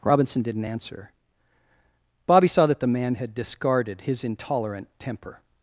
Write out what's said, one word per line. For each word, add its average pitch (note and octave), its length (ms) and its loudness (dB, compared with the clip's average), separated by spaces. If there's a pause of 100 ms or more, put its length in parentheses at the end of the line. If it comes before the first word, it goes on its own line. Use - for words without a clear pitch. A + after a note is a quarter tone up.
Robinson C#3 380 2
didn't A2 240 -4
answer. - 480 -10 (1160)
Bobby F#3 200 8
saw E3 200 4
that D3 120 2
the B2+ 80 -2
man B2 280 0
had A2 180 -8
discarded A#2 720 -4
his C3 200 -4
intolerant A2 640 -6 (120)
temper. - 420 -12 (220)